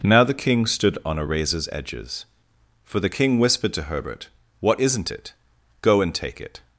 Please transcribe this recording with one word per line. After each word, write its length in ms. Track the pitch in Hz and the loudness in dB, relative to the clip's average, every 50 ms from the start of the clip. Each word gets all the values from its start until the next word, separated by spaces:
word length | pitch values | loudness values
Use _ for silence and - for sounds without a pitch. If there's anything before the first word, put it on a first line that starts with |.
| - | 4
Now 200 | 101 107 117 127 | 6 6 6 6
the 100 | 127 135 | 4 0
king 320 | - - 135 123 117 113 | -2 0 0 2 2 2
stood 320 | 110 - - - 101 - - - | 0 0 2 2 2 2 0 -6
on 140 | 80 78 78 | -4 -4 -2
a 60 | 76 | -2
razor's 440 | 73 78 78 78 80 87 82 76 - | -2 -2 -2 -2 -2 -4 -4 -6 -6
edges, 540 | - 73 67 - - 58 53 60 - - - _ _ _ _ _ _ _ _ _ _ _ _ | -8 -10 -10 -10 -12 -12 -12 -12 -14 -14 -16 _ _ _ _ _ _ _ _ _ _ _ _
for 140 | _ - 104 | _ -4 -2
the 100 | 90 95 | -2 -2
king 280 | - - 139 135 127 117 | 0 0 2 2 4 4
whispered 340 | 120 123 - - - 104 - | 4 2 2 0 -2 -4 -4
to 100 | 85 76 | -4 -6
Herbert, 460 | 71 78 71 67 67 - - - - _ _ _ _ _ _ | -4 -6 -6 -6 -8 -12 -12 -16 -20 _ _ _ _ _ _
"What 200 | - 104 113 - | 0 0 2 2
isn't 320 | 131 135 131 113 87 - | 0 0 0 -2 -4 -6
it? 260 | - - _ - _ _ _ _ _ _ _ _ _ _ | -10 -10 _ -18 _ _ _ _ _ _ _ _ _ _
Go 180 | - 110 104 101 | 4 4 4 6
and 120 | 95 85 | 4 2
take 280 | 80 - - 67 - - | -2 -4 -8 -8 -10 -10
it." 200 | - - _ - _ _ _ | -16 -16 _ -20 _ _ _